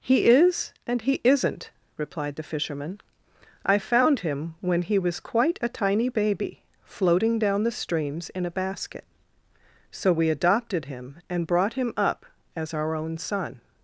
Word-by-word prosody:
"He 260 +1 +4
is 335 +9 +6
and 240 -1 -1
he 275 +3 +1
isn't," 265 +2 +3 0.3
replied 150 -1 -5
the 155 - -7
fisherman. 155 +4 -5 0.6
"I 195 - +5
found 245 +5 +3
him, 160 0 -4
when 175 -1 +1
he 200 +3 +1
was 175 -2 0
quite 250 +9 +1
a 240 - +1
tiny 220 0 +1
baby, 215 -4 -1 0.2
floating 195 +5 +2
down 205 -1 +1
the 235 - +1
streams 160 -3 -3
in 180 -1 -4
a 175 - -4
basket. 190 +1 -5 0.9
So 185 -2 +2
we 165 -1 +2
adopted 180 - +1
him 135 +2 -11
and 175 -2 -1
brought 180 +6 +2
him 255 -3 -2
up 205 - 0 0.3
as 160 0 -5
our 155 +1 -1
own 160 +1 -4
son." 175 - -4
185 Hz, 160 wpm, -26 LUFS, 160-230 Hz, 0.9 s, is